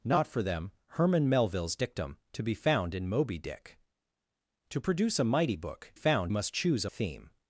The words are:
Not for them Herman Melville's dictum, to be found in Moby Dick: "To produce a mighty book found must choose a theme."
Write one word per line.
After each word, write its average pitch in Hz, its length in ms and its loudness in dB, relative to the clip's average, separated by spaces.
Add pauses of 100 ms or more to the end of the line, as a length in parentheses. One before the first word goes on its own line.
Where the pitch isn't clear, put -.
Not 147 240 2
for - 140 -2
them 90 300 -2 (160)
Herman 165 420 2
Melville's 98 460 2
dictum, 80 420 -6 (160)
to - 100 -6
be 110 100 -2
found 101 420 0
in 92 120 -4
Moby 110 300 -2
Dick: - 400 -12 (920)
"To 135 120 -4
produce 185 380 0
a 139 40 2
mighty 127 320 2
book - 380 -12
found 104 420 0
must 104 240 -2
choose 135 320 0
a 95 40 -4
theme." 69 440 -6 (180)